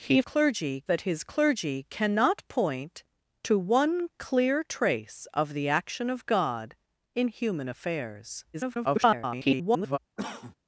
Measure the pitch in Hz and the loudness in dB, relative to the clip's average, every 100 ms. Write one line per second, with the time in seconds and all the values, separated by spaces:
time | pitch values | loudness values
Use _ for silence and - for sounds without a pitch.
0 | - 262 - 302 302 226 151 135 - 170 | 4 2 4 2 2 0 -4 -6 -2 0
1 | 196 156 - - 302 247 151 135 - - | 0 -4 -4 2 2 2 -2 -6 -8 -2
2 | 208 208 269 415 _ - 175 131 143 - | 0 4 2 2 _ -2 0 -2 -8 -16
3 | _ _ _ _ - 208 180 240 302 349 | _ _ _ _ 0 0 4 2 4 0
4 | 349 _ - 254 254 285 320 - 220 117 | -4 _ 0 2 2 0 -4 -2 0 0
5 | 107 - - - 151 147 143 143 - - | -4 -18 -6 -4 -2 -2 0 0 -2 -6
6 | 240 254 - 214 151 117 113 - _ _ | -4 -4 0 2 2 -2 -8 -16 _ _
7 | _ 240 247 - 226 170 131 120 175 165 | _ -2 -2 -2 -4 -2 -6 -6 -4 -4
8 | 117 104 110 - - 160 254 240 233 147 | -6 -10 -14 -16 -12 -8 -6 -2 0 4
9 | 240 - 123 120 143 135 175 233 185 143 | 4 4 0 0 2 2 2 0 0 -4
10 | _ - - - 120 - | _ -10 -8 -10 -16 -20